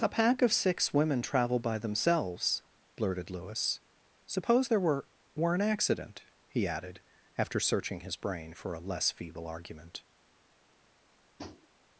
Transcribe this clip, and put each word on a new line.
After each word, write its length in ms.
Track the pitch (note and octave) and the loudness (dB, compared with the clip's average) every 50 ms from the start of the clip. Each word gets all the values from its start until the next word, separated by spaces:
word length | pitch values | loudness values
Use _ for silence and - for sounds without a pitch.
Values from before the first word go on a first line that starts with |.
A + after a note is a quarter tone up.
| A3+ | 2
"A 60 | G3+ | 2
pack 320 | - - A3 A#3 B3+ - | 2 4 4 4 6 4
of 100 | B3+ A3+ | 4 4
six 440 | - - - F#3 F3 - - - - | 4 4 2 2 2 2 -2 2 4
women 260 | C#3+ D#3 D#3+ C#3+ B2 | 4 4 4 2 0
travel 380 | A#2 - - C3 B2 A#2+ B2 A#2+ | 0 2 2 2 4 4 2 2
by 180 | A#2 A#2 A2 | 2 0 0
themselves?" 840 | A2 G#2+ G#2+ G#2 - - E3+ E3+ E3 A2 F2+ F2 F2+ - - - - - _ _ _ _ _ _ | 0 -2 -2 -2 2 2 4 2 2 2 -2 -4 -2 -2 -2 -2 -4 -8 _ _ _ _ _ _
blurted 340 | - A2 F#2+ F#2 F2+ E2+ E2+ | -2 0 0 0 -2 -4 -6
Lewis. 520 | F#2 F2 F2 F#2+ A2 - - - - - _ _ _ _ _ _ _ _ _ | -6 -8 -8 -8 -6 -4 -4 -4 -4 -6 _ _ _ _ _ _ _ _ _
"Suppose 440 | - - F#3+ - - A#3 B3+ C4 | -6 -6 -2 2 4 4 4 4
there 120 | - A#3 G3+ | 4 2 2
were 300 | F#3 E3 C#3+ C#3 - _ _ _ _ _ _ | 4 4 2 2 -2 _ _ _ _ _ _
were 200 | D3+ E3 E3+ E3+ | 0 0 2 2
an 60 | F3+ | 2
accident?" 600 | G3+ G#3+ G#3+ G#3 - - A2+ - D#2+ G2 - - - _ _ _ _ | 2 0 0 0 2 0 0 0 -2 -10 -12 -18 -20 _ _ _ _
he 220 | _ - B2 G2+ E2+ | _ -2 -2 0 0
added, 320 | D#2+ D#2 - F2 F#2 - _ _ _ _ _ _ _ | -2 -4 -6 -8 -12 -14 _ _ _ _ _ _ _
after 220 | - A2 - - G#2+ | -4 -2 0 0 -2
searching 400 | - - A#2+ G2+ - - G#2 F2 | 0 2 0 0 -2 -4 -8 -6
his 160 | F#2 F#2+ - | -6 -8 -8
brain 400 | - - G#2 F#2 E2+ D#2+ D#2+ E2 | -6 -4 -4 -4 -4 -8 -10 -14
for 180 | - - G2 | -8 -8 -6
a 80 | E2+ E2 | -6 -6
less 300 | E2+ F#2+ F#2 D#2+ - - | -4 -6 -4 -2 -2 -4
feeble 340 | - - F2+ E2 D#2+ E2+ E2 | -4 -4 -10 -10 -8 -8 -8
argument. 600 | E2 E2 E2+ E2+ - E2 D#2 E2 E2+ - - _ _ _ _ _ _ _ _ _ _ _ _ _ _ _ _ _ _ _ _ _ _ _ _ _ _ _ _ - - - - _ _ _ _ _ _ _ | -8 -8 -10 -10 -12 -14 -14 -14 -16 -16 -16 _ _ _ _ _ _ _ _ _ _ _ _ _ _ _ _ _ _ _ _ _ _ _ _ _ _ _ _ -16 -16 -16 -20 _ _ _ _ _ _ _